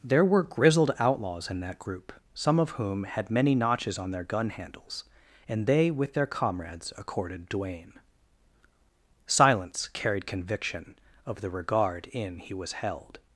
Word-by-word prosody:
There 135 +7 +6
were 195 0 +5
grizzled 160 -3 +6
outlaws 105 -9 0
in 95 -1 -5
that 90 0 -9
group, 95 -2 -10 0.2
some 150 +2 +3
of 165 -2 +2
whom 100 -5 -4
had 100 +1 -5
many 130 +4 +4
notches 115 -5 +1
on 95 0 -6
their 90 -1 -6
gun 110 +4 -2
handles, 100 - -11 0.4
and 110 -1 -3
they, 160 +5 +5
with 140 -2 -2
their 145 -1 +2
comrades, 85 -8 -4
accorded 90 0 -7
Duane 95 -4 -6 1.4
silence 125 -11 +5
carried 100 -2 -2
conviction 90 -2 -5 0.3
of - - -7
the 95 - -6
regard 95 0 -1
in 105 -10 -7
he 90 - -12
was 95 -3 -6
held. - - -7
105 Hz, 155 wpm, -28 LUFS, 90-135 Hz, 1.4 s, There